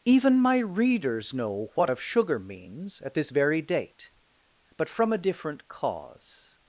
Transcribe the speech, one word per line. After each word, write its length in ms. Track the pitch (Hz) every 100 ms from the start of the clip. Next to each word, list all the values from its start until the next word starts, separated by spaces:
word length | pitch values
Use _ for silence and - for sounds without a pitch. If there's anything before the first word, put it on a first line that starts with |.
Even 360 | - 254 269 262
my 160 | 254 254
readers 720 | 220 180 254 240 139 113 107
know 380 | 131 110 101 110
what 160 | - 170
of 120 | 127
sugar 380 | - 233 190 127
means 640 | 95 95 87 117 196 -
at 140 | 135
this 160 | - 147
very 340 | 135 143 160
date, 480 | 151 165 - - - _ _ _ _ _ _ -
but 120 | -
from 240 | - 226
a 60 | 214
different 500 | 185 175 156 147 _
cause. 880 | - 131 85 62 - - - - _